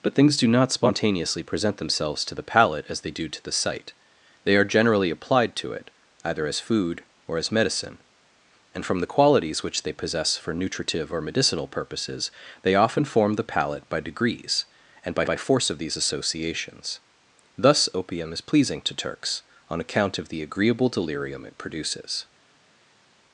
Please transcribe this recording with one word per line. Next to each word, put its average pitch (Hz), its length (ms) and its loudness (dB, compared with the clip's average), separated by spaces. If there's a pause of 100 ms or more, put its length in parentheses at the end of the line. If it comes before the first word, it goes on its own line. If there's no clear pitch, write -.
But - 140 -2
things 139 220 8
do 127 100 4
not 127 240 4
spontaneously 98 720 0
present 101 340 -2
themselves 78 480 -4
to - 100 -10
the 71 80 -8
palate 85 460 4
as 80 120 -8
they 85 100 -8
do 80 180 -6
to - 140 -14
the - 80 -10
sight; - 420 -6 (500)
they 101 120 4
are 101 80 6
generally 104 480 4
applied 117 460 2
to - 160 -6
it, - 180 -12 (340)
either 80 220 -2
as 71 120 -4
food 92 440 0 (240)
or 82 100 -4
as 80 140 -4
medicine; - 480 0 (760)
and 92 100 -6
from 95 140 0
the 87 160 -4
qualities 120 480 4
which - 220 -6
they - 100 -4
possess 80 440 -4
for - 180 -8
nutritive 87 580 -4
or 82 80 -4
medicinal 78 460 0
purposes - 640 -8 (320)
they 92 100 4
often 113 320 4
form 107 300 4
the 110 80 -2
palate 73 460 -2
by 80 100 -2
degrees, - 680 -4 (400)
and 87 80 -4
by 80 140 0
by 78 140 0
force - 320 0
of 78 100 -6
these 78 160 -6
associations. - 1040 -6 (580)
Thus 131 360 4
opium 82 400 -6
is - 80 -8
pleasing 110 400 2
to - 120 -8
Turks, - 500 -8 (260)
on 82 100 -4
account 98 380 -2
of 82 100 -8
the 80 140 -8
agreeable 113 480 2
delirium 71 560 -4
it - 120 -18
produces. - 680 -8 (1080)